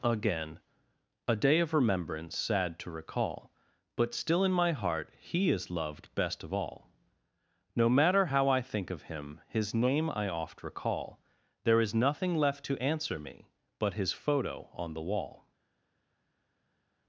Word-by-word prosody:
Again: 100 -10 0 0.7
"A 115 - +4
day 140 +9 +5
of 165 -2 +1
remembrance 90 - +1
sad 90 -6 0
to 85 - -8
recall 80 0 -4 0.4
But 120 0 +1
still 170 +4 +2
in 190 - +4
my 175 -1 +4
heart 85 - -2
he 180 +2 +1
is 90 - -2
loved 80 -4 -5
best - - -1
of - - -10
all - - -4 0.9
No 115 -1 +5
matter 160 +6 +5
how 135 0 +4
I 130 -1 +4
think 105 -7 -4
of 90 -5 -8
him 75 0 -8
his 110 -1 -1
name 130 +7 +3
I 105 -9 -1
oft 80 -3 -5
recall; - - -4 0.4
There 115 0 +6
is 115 -1 0
nothing 150 +9 +2
left 140 -2 +1
to 140 - -1
answer 155 - -1
me 75 -3 -14 0.3
but 105 -2 +1
his 100 -3 +1
photo 145 -3 -1
on 85 -2 -6
the 80 - -6
wall." 95 -3 -4
115 Hz, 155 wpm, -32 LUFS, 85-145 Hz, 0.9 s, There